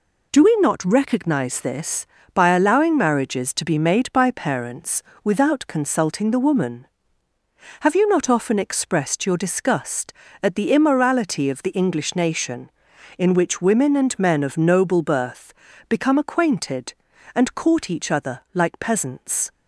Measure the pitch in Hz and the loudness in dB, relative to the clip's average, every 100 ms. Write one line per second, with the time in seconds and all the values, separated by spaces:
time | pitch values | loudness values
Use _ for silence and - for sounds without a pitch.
0 | _ _ _ 277 370 453 302 - 180 247 | _ _ _ 6 6 6 2 0 2 2
1 | 277 214 165 143 127 - 131 127 - - | 2 -2 0 -2 -2 -4 -6 -6 -8 -8
2 | - _ _ - 175 180 202 254 330 302 | -10 _ _ 2 4 4 4 4 2 2
3 | 165 147 135 131 127 - 160 151 165 202 | 2 0 -2 -4 -6 -6 -2 0 2 2
4 | 254 262 254 - - 131 120 120 - - | 0 2 0 0 -4 -4 -6 -10 -8 -8
5 | _ - 208 202 285 285 - 160 143 - | _ -6 -2 2 2 0 -4 -4 -2 0
6 | 160 - 214 247 277 269 123 120 131 _ | -2 0 -2 0 2 0 -2 -8 -18 _
7 | _ _ _ _ _ _ - - 302 349 | _ _ _ _ _ _ -20 -4 -2 2
8 | 427 359 - 233 - 208 - - - 170 | 2 2 2 -2 0 -2 -2 -6 -2 -2
9 | 139 - 202 175 180 - - 180 - - | -2 -6 -4 -4 -4 -4 -2 -2 -4 -10
10 | - _ - - - 175 202 285 311 262 | -10 _ -20 -4 -4 -2 0 2 4 2
11 | 254 254 196 - 139 131 190 185 185 170 | 2 0 -2 -4 -4 -4 -4 -2 0 -2
12 | - 180 170 160 - 123 131 _ _ _ | -4 -2 -2 -2 -8 -10 -14 _ _ _
13 | - - 185 180 175 - 180 214 294 285 | -20 -2 2 2 0 0 2 4 4 2
14 | 269 - 185 151 139 - 165 185 185 175 | 0 0 0 0 -2 0 2 2 2 0
15 | 156 139 123 - - _ - - _ 226 | 0 -2 -4 -10 -20 _ -20 -20 _ -2
16 | 262 277 294 - 330 214 - 131 - _ | 0 0 -2 -2 0 -2 -4 -8 -10 _
17 | _ _ - - 254 - 330 330 - 170 | _ _ -6 -2 -2 0 0 0 -2 -8
18 | - 151 135 120 _ 180 170 - - 226 | -4 -4 -4 -12 _ -2 -2 -2 -4 -4
19 | 131 135 - - - _ | -4 -10 -8 -6 -6 _